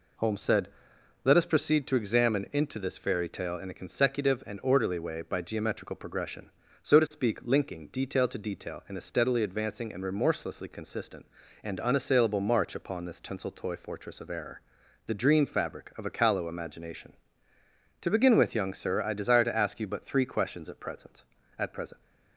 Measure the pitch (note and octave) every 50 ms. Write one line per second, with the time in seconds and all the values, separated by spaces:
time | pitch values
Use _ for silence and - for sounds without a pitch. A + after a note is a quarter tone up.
0 | _ _ _ - A2+ A2 G#2 G2 - - A2+ G#2 F#2 - - - _ _ _ _
1 | _ _ _ _ _ C3 C#3+ E3+ E3 - - C#3+ - - D#3 D3+ C3+ - C3 A#2+
2 | G#2+ G2 G#2+ A#2+ A#2+ A#2 A2 G2 G2+ - - C#3+ D3+ D3 - G#2+ F#2+ F#2 - -
3 | - G2+ F#2 F2+ F2 E2 - - F#2 F2 F2 E2+ F#2+ F#2 F2+ - F#2 F2+ - -
4 | C#3 B2+ - - C3+ C#3 C3+ A#2+ - - G#2 G2 - C3 C3+ C3+ A#2 F#2+ F2+ E2+
5 | E2 E2 D#2+ E2 E2 _ G2 F2+ F2 - A2 A2 G#2+ A2 G#2 - - - F#2+ -
6 | - F2 F2+ F#2+ F2 - - - - - _ _ _ _ - _ _ - D3 B2+
7 | A#2 - - - C3 A#2 - - - A#2 B2+ D3 C#3+ - - E2 D#2 C#2+ - B2+
8 | C3+ C3 - C3+ B2+ B2 - A#2 G#2 A2 G2 - - E2+ D#2 D#2 - - G2 A2
9 | - - - B2 A#2+ B2+ B2 A#2+ A2 F#2+ F#2 A2 G#2+ A2 - - A#2+ A2 F#2+ F#2
10 | F#2+ F#2+ G2 G2+ A#2+ D#3 D#3+ - - F#2+ F2+ - F#2+ F#2 - - E2 - - A2+
11 | F#2+ - - - - _ _ - - - - - - G#2+ F#2+ F#2 G#2+ A#2+ C3 C3+
12 | - - C3+ B2+ A#2 G#2+ G#2 G2 G2 G#2+ A#2+ A2 F2+ - - - _ - F#2+ F2
13 | F2+ F2 E2+ - - - G2 F#2 - G2+ - - - F#2 F2 - - - F2 E2+
14 | - F2 E2 - E2 E2 F2 E2+ - - - - _ _ _ _ _ _ _ _
15 | _ - A2 G2+ A2+ C#3 D#3 D#3 C#3+ - - G#2 F2 E2 D#2 - - - - -
16 | G2+ G2+ - - A#2 A2+ G#2 F#2 E2+ E2 E2 F2 E2+ D#2 D2+ E2 E2 E2 E2 -
17 | - - - _ _ _ _ _ _ _ _ _ _ _ _ _ _ _ _ _
18 | - E3+ F3+ G#3+ A#3 C4 A#3+ D#3 A#2 - - A2 F#2+ F#2+ - - - F#2+ F#2 G#2
19 | G2 G#2+ G#2+ G2+ G2+ A#2 B2 A#2+ A2+ A#2 G#2+ A2+ G#2+ G#2 - - A2 F#2+ G#2 G2
20 | - - - C3+ C3 B2+ - A2 F#2+ - - F2 D#2+ F2+ - _ - - D2+ -
21 | - - _ - - _ _ _ _ _ _ - G#2+ - - - F2 - - _
22 | _ _ _ _ _ _ _